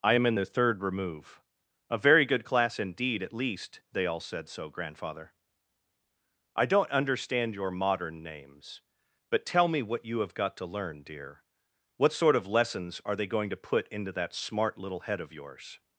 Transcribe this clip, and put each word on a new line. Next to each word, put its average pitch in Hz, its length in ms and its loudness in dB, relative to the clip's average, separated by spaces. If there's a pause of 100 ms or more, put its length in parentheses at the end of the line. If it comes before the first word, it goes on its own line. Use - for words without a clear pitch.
"I 110 120 6
am 123 100 6
in 117 100 4
the 98 120 2
third 117 360 2
remove; 92 600 -4 (480)
a 117 80 0
very 147 260 8
good 123 220 0
class 120 380 2
indeed 101 420 -4
at - 100 -8
least 113 460 -6 (140)
they 95 120 0
all 85 140 -2
said 80 300 -8
so, 80 200 -10
grandfather." 78 640 -8 (1200)
"I 117 80 4
don't 185 260 2
understand 127 640 0
your 98 160 -2
modern 90 500 -2
names; 73 600 -16 (480)
but - 160 0
tell 175 240 4
me 156 140 0
what 113 220 -4
you 113 140 -2
have 101 160 -2
got 98 220 -2
to 95 80 -6
learn, 87 380 -6
dear. 71 420 -14 (500)
What 147 160 4
sort 156 240 4
of 104 100 2
lessons 98 600 0
are 104 100 -2
they 101 120 -2
going 107 240 -2
to - 200 -8
put 117 160 2
into 104 240 -6
that 87 240 -4
smart 107 420 -2
little 95 220 -6
head 98 220 -4
of 73 100 -10
yours?" 71 480 -14 (200)